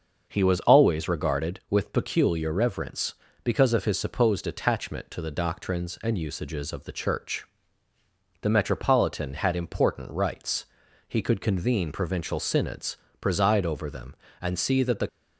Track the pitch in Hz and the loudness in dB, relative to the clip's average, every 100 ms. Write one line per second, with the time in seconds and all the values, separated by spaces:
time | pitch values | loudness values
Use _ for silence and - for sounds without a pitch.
0 | _ _ _ 104 92 90 - 139 113 80 | _ _ _ 2 2 4 8 8 8 4
1 | 82 82 78 69 80 95 _ 101 - - | -2 0 0 0 -2 -6 _ 0 0 -4
2 | - 165 120 82 78 82 117 92 71 - | 0 2 2 2 -2 0 0 -2 -8 -6
3 | - - _ _ - 110 131 110 107 95 | -8 -8 _ _ -2 2 4 4 2 -2
4 | - - 117 101 87 - - 117 - 73 | -4 2 2 2 -4 -2 -2 -2 -4 -10
5 | - - 80 73 85 - - 90 87 - | -8 -6 -4 -2 -2 -2 -4 -4 -4 -4
6 | 117 104 78 - 78 78 73 - - - | -2 -2 -2 -6 -6 -6 -6 -8 -10 -6
7 | - 80 - - - _ _ _ _ _ | -2 -4 -4 -10 -10 _ _ _ _ _
8 | _ _ _ _ 107 110 - 98 - 131 | _ _ _ _ 2 2 2 0 2 4
9 | 90 - 71 69 98 85 85 - 123 - | 2 -2 -6 -2 0 0 -6 0 0 0
10 | 64 82 95 - - - - _ _ _ | -8 -4 -4 -4 -8 -8 -8 _ _ _
11 | _ 113 - 110 - 95 101 113 80 - | _ -4 0 0 0 0 0 0 -2 -2
12 | 85 90 - 78 - 151 82 - - - | -2 -2 -2 -4 0 0 0 -6 -10 -12
13 | _ _ - 90 101 107 85 73 78 69 | _ _ -2 2 2 2 0 -2 -6 -8
14 | 60 - - _ 90 90 - 131 123 120 | -12 -16 -20 _ -4 -4 0 0 0 -2
15 | 101 _ _ | -4 _ _